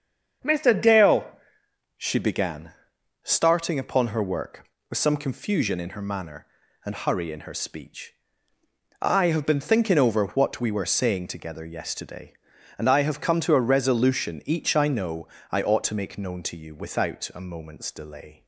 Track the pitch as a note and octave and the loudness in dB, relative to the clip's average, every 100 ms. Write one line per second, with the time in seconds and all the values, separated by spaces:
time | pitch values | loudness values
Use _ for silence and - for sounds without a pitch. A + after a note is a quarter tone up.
0 | _ _ _ _ C4+ D4+ C4 G3 A3 A3 | _ _ _ _ -2 2 4 4 6 8
1 | G3 B2 - - _ _ _ _ _ _ | 8 6 0 -20 _ _ _ _ _ _
2 | - B2 G#2 G2 F2+ D#2 E2 _ _ _ | -2 0 0 0 -2 -2 -14 _ _ _
3 | _ _ - - E3 E3 - D3 C3 C3 | _ _ -4 2 4 2 0 -4 0 0
4 | A#2+ A2+ G2 F2 - - - _ _ - | 2 0 0 -2 -4 -12 -20 _ _ -2
5 | D3+ D3 C#3 - - G3+ G#2 F2+ F2 G#2 | 0 0 -2 -6 -2 0 0 -2 -4 -6
6 | G2+ G2 E2+ D2+ _ _ _ _ G#2 G2+ | -6 -6 -6 -14 _ _ _ _ -10 -4
7 | - G#2 E2+ D#2 - D2+ - D#2+ C2 - | -2 -2 -4 -8 -10 -10 -10 -10 -14 -16
8 | - _ _ _ _ _ _ _ _ _ | -18 _ _ _ _ _ _ _ _ _
9 | - F#3 F3+ D#3+ D3 C#3+ - A3 A3 E3 | 0 2 2 2 2 0 2 2 4 4
10 | B2 G#2+ G2 C3+ C3+ - A#2 G#2 F2 - | 4 4 0 2 0 0 -2 -2 -2 0
11 | B2 G2 F2+ F2 E2 D#2+ E2 E2 - - | 0 0 -4 -8 -10 -8 -10 -10 -10 -10
12 | D#2+ C2+ - _ _ _ - - A2+ C#3+ | -10 -12 -16 _ _ _ -20 -2 2 4
13 | C#3+ D3 - E3 E3+ C#3+ A#2 C3+ B2 A#2+ | 2 -2 0 0 4 2 4 2 4 4
14 | C3 B2+ - D#2+ - E3 - D#3 D3+ B2 | 2 2 -6 -8 -4 -2 0 2 2 0
15 | F2+ E2 - - - G2 G2 G#2+ - G#2+ | -2 -6 -10 -20 -4 -2 2 2 0 -4
16 | G2 - F#2+ F2+ E2+ E2+ D#2+ D#2 - - | -6 -6 -6 -6 -8 -10 -12 -10 -6 -2
17 | F#2 - - E2 F#2 E2+ D#2 D2+ - - | -4 -4 -12 -10 -10 -10 -12 -12 -12 -12
18 | D2+ D2 D#2 D2+ | -12 -14 -16 -20